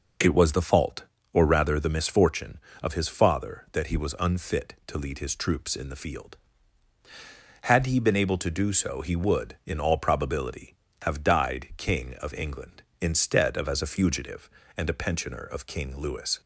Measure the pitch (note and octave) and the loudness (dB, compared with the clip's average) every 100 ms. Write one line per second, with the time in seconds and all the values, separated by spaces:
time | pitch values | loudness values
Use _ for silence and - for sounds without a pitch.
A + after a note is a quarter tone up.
0 | _ _ F2 D#2 E2 F#2 - F2 C2+ - | _ _ 4 6 4 4 4 4 4 -6
1 | - _ _ E2+ D#2 D#2 D2 D2+ D#2 D#2 | -20 _ _ 2 4 4 2 0 0 -2
2 | - G#2 E2+ - - - - - - F2 | 0 4 4 4 -12 -16 -20 -8 -6 -4
3 | D#2+ - G2+ C#2 - - _ - D2 D#2+ | -6 4 4 4 -4 -12 _ -6 -2 -2
4 | D2 - F2+ F2+ - E2+ - - - D#2 | -2 -2 0 0 -2 -4 -4 -18 -8 -6
5 | C#2+ C2+ C#2+ - - C#2+ - - C#2 B1+ | -6 -6 -8 -4 -2 -2 -4 -8 -8 -10
6 | - B1+ - - _ _ _ _ _ _ | -10 -10 -14 -20 _ _ _ _ _ _
7 | - - - - - - - B2 C3 B2+ | -20 -20 -20 -20 -20 -12 4 4 6 2
8 | A2 G2+ F#2+ F#2 F2 E2 G2+ F#2+ - C2 | 4 4 2 0 0 0 0 0 -2 -6
9 | D#2+ E2+ G2 D2+ - - - D2 D2+ D#2+ | -2 0 2 0 -2 -14 -8 -2 2 2
10 | - D2+ C#2 D#2 B1+ - - _ _ _ | 2 0 0 -2 -4 -10 -18 _ _ _
11 | - D2 D2 E2 C2 C2 - - - D#2 | -4 0 2 4 2 -4 -10 -8 -4 -4
12 | B1+ - C2+ - D#2 C2+ - - _ _ | -4 -10 -10 -6 -8 -8 -12 -20 _ _
13 | F2 D#2+ - - C#2 - D2 C#2 D#2 - | -2 0 2 2 2 -2 -4 -4 -4 0
14 | F2+ B1+ C2+ - - - _ - D#2+ - | 0 0 -8 -14 -16 -20 _ -6 -4 -4
15 | - E2 - - - C2 - - C2+ C#2 | -4 -4 -6 -10 -10 -10 -8 -8 -6 -6
16 | D2 B1+ - - | -6 -6 -6 -8